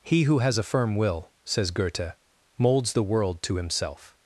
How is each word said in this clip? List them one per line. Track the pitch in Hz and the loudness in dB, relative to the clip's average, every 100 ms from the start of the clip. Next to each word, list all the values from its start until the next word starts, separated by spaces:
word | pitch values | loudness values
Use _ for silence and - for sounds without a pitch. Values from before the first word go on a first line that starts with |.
"He | - 165 | 2 2
who | 147 147 | 4 4
has | 131 113 | 2 0
a | |
firm | 101 135 117 | 0 0 0
will," | 104 107 82 - _ | 2 0 -2 -8 _
says | - - 92 | -6 -2 -2
Goethe, | 90 92 - 85 - _ _ _ - | -2 -2 -4 -8 -10 _ _ _ 0
"molds | 123 131 120 | 2 2 0
the | 123 | -2
world | 101 110 98 87 | 0 0 0 -4
to | - 90 | -4 -4
himself." | 87 - 80 69 - _ | -4 -4 -6 -10 -20 _